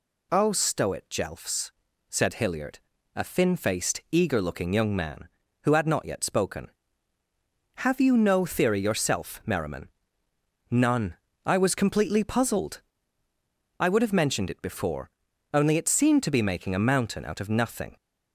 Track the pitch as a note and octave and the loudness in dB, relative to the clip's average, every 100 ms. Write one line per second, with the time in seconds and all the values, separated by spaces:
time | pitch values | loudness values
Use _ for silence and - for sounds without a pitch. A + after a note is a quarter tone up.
0 | _ _ _ F3+ G#3+ G3 - - G#2+ E2 | _ _ _ 2 2 0 -2 0 -2 -2
1 | _ - D#2+ E2 - - - _ _ _ | _ -6 -6 -8 -8 -8 -8 _ _ _
2 | _ - A3+ - G#2 D#2+ D2 - _ _ | _ -2 -2 0 -2 -2 -10 -16 _ _
3 | _ - G2 - F3+ F3 - F#2 - - | _ -8 -4 0 2 2 -2 -2 -4 -6
4 | _ E3 F3 A#2+ F2 - F2 G#2 G#2+ G2 | _ 0 2 2 0 -4 -2 0 2 -2
5 | D#2+ - - _ _ _ - D3+ D#3 D3 | -4 -10 -18 _ _ _ 0 2 2 -2
6 | E2+ C#2+ - A#2+ F#2+ - A#1+ _ _ _ | -4 -8 -2 -2 -2 -6 -14 _ _ _
7 | _ _ _ _ _ _ _ - B3+ C4 | _ _ _ _ _ _ _ -6 -4 2
8 | C4 A#3+ G#3 F#3 F3+ - C3 G2+ G2 A2 | 4 6 4 4 0 0 2 2 0 -2
9 | - F2+ - - - F#2 D2+ C2+ E2+ _ | -2 -2 -4 -12 -4 -4 -4 -10 -14 _
10 | _ _ _ _ _ _ _ A#2+ B2 B2 | _ _ _ _ _ _ _ 2 2 0
11 | G2+ - _ _ - F#3 F#3 - G3 G#3 | -4 -8 _ _ -2 2 2 2 0 2
12 | G#3+ G#3+ G#3 A#3+ C4 - D#2 - _ _ | 2 0 0 0 0 -2 -4 -12 _ _
13 | _ _ _ _ _ _ _ _ F3 G#3 | _ _ _ _ _ _ _ _ 0 2
14 | A3+ G3 C#3+ A#2+ F2+ - F2+ - F#2+ C#2+ | 2 2 2 0 -4 -6 -8 -4 -4 -4
15 | C2 _ _ _ _ D3 D3 D#3 - - | -10 _ _ _ _ 2 4 2 0 2
16 | D4+ D4 E3 C3+ G#2 F2+ - F#2 A2+ C3+ | 4 4 4 0 0 -2 -2 0 2 2
17 | A2+ - C2 - G2+ A2 A#2 - G#1+ - | 0 -6 -8 -8 -2 0 0 -4 -12 -12
18 | _ _ _ | _ _ _